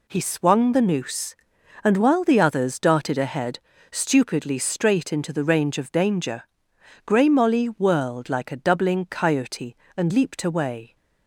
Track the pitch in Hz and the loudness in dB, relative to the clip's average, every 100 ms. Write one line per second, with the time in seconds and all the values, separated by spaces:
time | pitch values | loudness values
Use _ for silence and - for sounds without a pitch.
0 | _ 185 - - 175 208 247 254 220 143 | _ -6 -6 0 2 4 4 2 2 0
1 | - - - - _ _ _ - 214 190 | -4 -10 -10 -14 _ _ _ -2 0 2
2 | 233 349 349 240 156 143 127 - 170 156 | 4 2 4 4 4 2 -4 0 2 2
3 | - 135 135 156 120 123 _ _ _ - | 0 -4 -4 -4 -6 -8 _ _ _ -10
4 | - 269 247 156 143 135 - - 220 196 | 2 2 2 -2 -4 -6 -6 -2 0 0
5 | - 156 143 147 147 160 147 143 135 165 | -2 -6 -4 -4 0 0 0 -4 -4 -2
6 | 202 196 135 113 - _ _ _ - - | 0 -2 -6 -10 -14 _ _ _ -20 -20
7 | - 214 302 285 233 233 240 220 190 160 | -2 2 4 4 2 0 -2 0 2 2
8 | 127 123 123 127 - 131 - 175 185 185 | -2 -8 -6 -6 -6 -4 0 2 2 -2
9 | 180 - 170 143 127 - 123 - _ - | -4 -2 0 0 -4 -12 -14 -14 _ -4
10 | 170 220 262 - 175 165 139 120 113 _ | 0 2 0 -4 -4 -2 -4 -6 -16 _
11 | _ _ | _ _